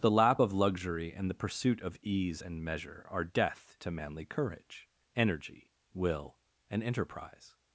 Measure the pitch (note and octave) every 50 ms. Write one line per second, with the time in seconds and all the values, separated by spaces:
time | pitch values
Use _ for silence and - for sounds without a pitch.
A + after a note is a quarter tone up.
0 | - A2 G#2 A2 A2 A#2+ C3 - B2+ G2+ G2 G2 G2 G2+ F#2 F2 F2+ F2+ E2+ E2
1 | E2+ E2+ - - F#2+ F#2 F2+ - - G2 - - - B2+ A#2+ - - F#2 - -
2 | - G#2 G2 F#2+ F#2 F2+ E2 D#2+ - F2 E2+ D#2+ D#2+ D#2+ D#2+ D#2 D2+ C#2+ D2+ -
3 | - - F#2+ F#2 E2+ E2+ _ B2 G#2 E2 - - - - - _ - F#2 E2+ D#2+
4 | D2+ D2 D2 D#2+ D#2+ _ - - D3 G#2+ D#2+ - _ _ - - - _ _ _
5 | _ _ _ A#2+ A#2 G#2+ E2+ D2 - - - - _ _ _ _ _ _ _ F#2
6 | F#2 F2 D#2+ D2 C#2+ C2 _ _ _ _ _ _ _ _ - A2 A2 A#2+ B2 B2
7 | F#2 - - - - - - _ - - _ _ _ _